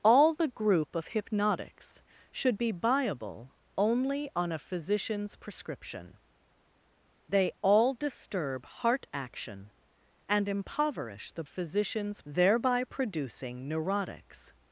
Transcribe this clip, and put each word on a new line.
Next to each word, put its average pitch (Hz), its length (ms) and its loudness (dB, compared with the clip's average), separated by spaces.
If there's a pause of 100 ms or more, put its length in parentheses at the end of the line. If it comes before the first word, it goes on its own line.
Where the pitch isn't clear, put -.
All 277 300 8
the 311 140 0
group 202 480 2
of 160 120 -4
hypnotics - 920 -2 (300)
should 240 260 0
be 233 160 0
buyable 165 760 -2 (260)
only 262 580 2
on 175 160 0
a 165 60 -2
physician's 202 760 -2
prescription. - 840 -10 (1120)
They 190 220 2 (100)
all 220 320 6
disturb 160 720 -4
heart - 480 0
action 107 580 -8 (560)
and 202 220 2
impoverish 196 840 -4
the 165 120 -8
physician's, 202 800 -4
thereby 226 600 2
producing 135 840 -4
neurotics. 160 840 -4 (180)